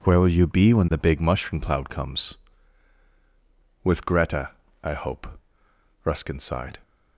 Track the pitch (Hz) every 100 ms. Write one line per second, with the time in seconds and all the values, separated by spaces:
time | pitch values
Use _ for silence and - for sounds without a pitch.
0 | - 87 92 85 85 90 104 117 85 78
1 | 82 78 82 92 - 80 67 69 67 -
2 | 65 65 - - _ _ _ _ _ _
3 | _ _ _ _ _ _ _ _ 92 85
4 | - 87 82 73 65 _ _ _ 76 71
5 | - 64 - - _ _ _ _ _ _
6 | - 73 - 69 - 65 64 - _ _
7 | _